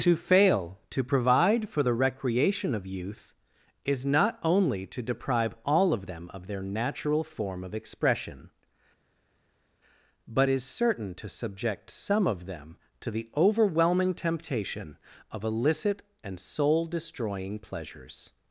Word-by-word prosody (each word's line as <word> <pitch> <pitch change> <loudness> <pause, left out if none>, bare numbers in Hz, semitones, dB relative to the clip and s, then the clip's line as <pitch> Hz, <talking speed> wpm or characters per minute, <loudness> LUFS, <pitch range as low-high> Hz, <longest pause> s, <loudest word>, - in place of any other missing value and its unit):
To 175 -1 +6
fail 170 - +4
to 130 - -1
provide 140 - +4
for 145 - +1
the 125 -2 +2
recreation 130 - +1
of 100 -4 -4
youth, 95 +2 -8 0.5
is 140 -2 0
not 150 +10 +3
only 165 - +2
to 125 -1 -7
deprive 120 -3 0
all 165 +4 +4
of 95 -4 -4
them 85 -1 -10
of 95 -1 -12
their 100 -2 -5
natural 140 +9 -1
form 100 -12 -6
of 95 +3 -8
expression, 110 - -2 1.8
but 135 +4 +3
is 135 -1 +1
certain 130 - 0
to 105 - -9
subject 110 0 -4
some 205 -1 +1
of 90 - -2
them 80 -4 -11 0.2
to - - -4
the 115 +1 -5
overwhelming 185 -1 +4
temptation 150 - -4 0.4
of 110 -1 -7
illicit 150 - 0 0.2
and 95 -4 -8
soul 150 - +2
destroying 110 - -4
pleasures. 65 -10 -10
125 Hz, 135 wpm, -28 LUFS, 100-165 Hz, 1.8 s, To